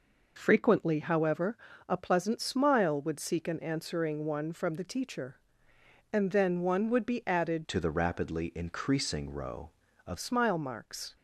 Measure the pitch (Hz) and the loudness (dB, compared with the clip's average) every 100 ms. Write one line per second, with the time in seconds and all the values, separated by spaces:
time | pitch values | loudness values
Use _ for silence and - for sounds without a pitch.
0 | _ _ _ - - 214 - 196 165 151 | _ _ _ -2 4 6 6 4 4 -2
1 | 170 165 156 156 180 240 - - - 180 | 0 0 2 0 -2 -4 -18 -20 -4 -4
2 | - 180 202 233 - 254 285 262 175 147 | 2 2 2 -4 -2 2 4 4 4 2
3 | 147 151 - 170 - 160 160 160 - 170 | -2 -4 -2 -2 -2 -4 -4 -4 -4 -2
4 | 160 151 151 147 156 170 175 160 180 262 | -2 -2 -2 -2 -4 -4 -4 -4 -6 -6
5 | 254 - 127 - _ _ _ _ - - | -6 -8 -10 -12 _ _ _ _ -20 -20
6 | _ 214 196 202 190 175 180 185 220 247 | _ 0 2 4 4 2 2 2 2 2
7 | 214 240 - 175 165 165 156 185 82 76 | 0 -4 0 0 2 -2 -2 0 0 2
8 | 85 85 87 80 85 - 85 - - 135 | 2 0 -4 -2 -4 -4 -6 -4 0 0
9 | - 76 71 71 64 62 76 _ _ _ | 0 -4 -6 -8 -8 -8 -12 _ _ _
10 | - 90 - 247 233 170 139 110 - - | -12 -10 -2 0 2 0 -4 -8 -10 -12
11 | - - | -12 -12